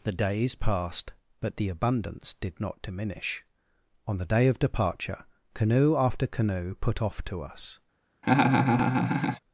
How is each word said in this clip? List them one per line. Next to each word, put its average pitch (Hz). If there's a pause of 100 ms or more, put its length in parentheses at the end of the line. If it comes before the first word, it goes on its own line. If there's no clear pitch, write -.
The 110
days 104
passed, 90 (280)
but 104
the 101
abundance 104
did -
not -
diminish. - (640)
On 104
the 90
day 113
of 131
departure, - (280)
canoe 131
after 131
canoe 95
put -
off -
to 87
us. - (1700)